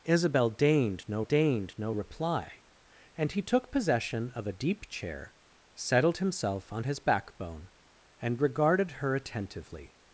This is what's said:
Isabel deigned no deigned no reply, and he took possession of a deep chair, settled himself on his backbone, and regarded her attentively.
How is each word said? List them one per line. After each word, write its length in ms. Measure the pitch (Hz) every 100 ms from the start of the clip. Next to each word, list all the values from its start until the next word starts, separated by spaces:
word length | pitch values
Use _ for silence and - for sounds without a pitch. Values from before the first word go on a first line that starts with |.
Isabel 440 | - 170 170 135 120
deigned 580 | 107 147 151 117 92 -
no 140 | 107
deigned 560 | 110 147 156 117 92 -
no 140 | 107
reply, 720 | 104 101 - 165 151 82 - _ _ _ - - -
and 140 | 131
he 100 | 196
took 300 | 190 247 247
possession 600 | 277 185 117 - 117 120 120
of 100 | 101
a 60 |
deep 360 | 95 151 202 -
chair, 460 | - 90 71 - _ _ _ _
settled 440 | - - 127 156 170
himself 540 | 190 - 104 98 -
on 120 | 110
his 160 | 123 143
backbone, 720 | - 101 - - 87 80 90 _ _ _ _ _
and 180 | 120 120
regarded 520 | 143 127 151 185 190
her 240 | 131 139 135
attentively. 800 | - 110 98 95 80 78 71 _ _